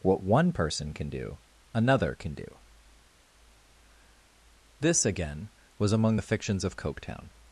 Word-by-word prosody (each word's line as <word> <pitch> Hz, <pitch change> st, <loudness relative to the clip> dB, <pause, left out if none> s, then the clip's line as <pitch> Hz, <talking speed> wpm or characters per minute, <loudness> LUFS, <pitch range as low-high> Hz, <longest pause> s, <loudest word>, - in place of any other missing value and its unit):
What 95 Hz, +1 st, +2 dB
one 120 Hz, -, +5 dB
person 75 Hz, -, -3 dB
can 75 Hz, -, -8 dB
do, 65 Hz, -2 st, -9 dB, 0.3 s
another 130 Hz, +4 st, +3 dB
can 80 Hz, -, -9 dB
do.' -, -, -14 dB, 2.2 s
This, 165 Hz, -2 st, +5 dB
again, 90 Hz, -2 st, -4 dB, 0.3 s
was 105 Hz, 0 st, +1 dB
among 110 Hz, -1 st, +4 dB
the 105 Hz, -, 0 dB
fictions 105 Hz, -2 st, -2 dB
of -, -, -3 dB
Coketown. -, -, -9 dB
105 Hz, 130 wpm, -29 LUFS, 85-115 Hz, 2.2 s, one